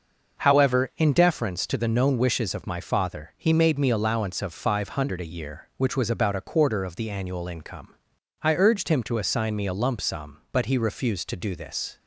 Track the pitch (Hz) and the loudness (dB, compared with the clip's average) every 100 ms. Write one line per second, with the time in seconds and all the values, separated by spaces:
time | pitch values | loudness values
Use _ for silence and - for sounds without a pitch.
0 | _ _ _ _ 143 139 139 127 127 - | _ _ _ _ 4 6 6 4 0 0
1 | 156 135 175 - 107 90 - 120 113 113 | 2 6 4 2 -4 -4 -4 -2 0 2
2 | 135 127 127 - 107 95 - 87 - 110 | 2 2 0 0 -2 -4 -4 -6 -2 0
3 | 90 78 76 _ 160 160 165 139 135 110 | 0 -4 -12 _ 2 4 4 4 2 2
4 | 110 113 98 - 98 - 117 104 101 - | 2 0 -2 -4 -6 -2 -2 0 -2 -2
5 | 127 87 85 85 73 76 - _ 131 139 | -2 -4 -6 -6 -8 -10 -16 _ -2 0
6 | 104 107 107 98 - 160 143 107 92 85 | -2 0 0 -2 -2 2 2 2 -4 -4
7 | 110 98 92 90 87 85 - 78 - _ | -6 -4 -4 -4 -6 -8 -10 -14 -16 _
8 | _ _ _ _ 156 156 202 226 - 147 | _ _ _ _ -2 4 4 4 0 0
9 | - 117 98 123 110 107 98 92 127 113 | 0 -2 0 -2 0 0 -2 0 -2 -2
10 | - 82 76 71 _ 131 117 131 113 - | -4 -6 -10 -16 _ -2 0 0 0 0
11 | 123 98 - 92 101 82 71 - - - | -2 -2 -6 -6 -6 -6 -8 -8 -10 -12